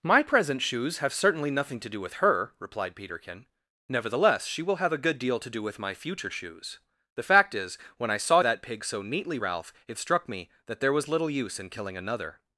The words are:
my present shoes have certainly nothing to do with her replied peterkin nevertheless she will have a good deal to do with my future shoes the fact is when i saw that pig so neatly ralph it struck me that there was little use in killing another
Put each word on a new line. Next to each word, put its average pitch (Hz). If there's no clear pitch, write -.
my 226
present 147
shoes 123
have 139
certainly 160
nothing 139
to 110
do 104
with -
her 110
replied 95
peterkin 92
nevertheless 127
she -
will 190
have 180
a 156
good 143
deal 123
to 123
do 110
with 104
my 98
future -
shoes -
the -
fact 196
is 95
when 120
i 104
saw 165
that 117
pig 110
so 101
neatly 151
ralph 90
it 117
struck -
me 92
that 110
there 135
was 147
little 160
use 127
in 95
killing 95
another 92